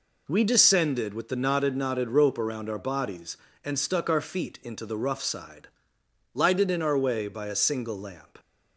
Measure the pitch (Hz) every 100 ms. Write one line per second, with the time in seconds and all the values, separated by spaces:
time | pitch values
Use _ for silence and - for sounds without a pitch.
0 | _ _ - 180 220 247 - 185 156 123
1 | 107 104 113 127 135 139 139 135 135 127
2 | 120 135 143 120 110 110 107 107 131 139
3 | 123 87 85 - - _ 143 139 - 180
4 | 170 156 143 190 143 - 120 110 107 107
5 | 131 135 - 98 78 151 - _ _ _
6 | _ _ _ 127 170 185 196 175 156 143
7 | 135 113 104 104 104 101 - 139 113 101
8 | 101 85 - - _ _ _